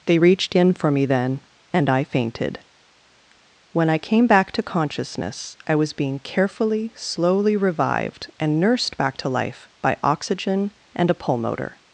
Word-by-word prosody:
"They 170 -2 +5
reached 185 +4 +5
in 180 0 +6
for 160 -4 0
me 140 -1 +2
then, 130 0 0 0.3
and 175 -6 +3
I 130 +1 +3
fainted. 125 -7 -3 1.1
When 165 -1 +2
I 160 - +3
came 220 +9 +3
back 195 -4 +5
to 225 - -1
consciousness 160 -7 -5
I 155 - +2
was 150 0 +1
being 140 -2 -3
carefully, 220 +6 -1
slowly 195 +4 +1
revived, 170 - -1
and 155 0 +1
nursed 240 +7 +2
back - - -1
to - - -4
life - - -4
by - - +1
oxygen 200 0 -1 0.2
and 175 0 +1
a 175 - +4
pulmotor." 120 0 -4
175 Hz, 155 wpm, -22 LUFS, 145-200 Hz, 1.1 s, in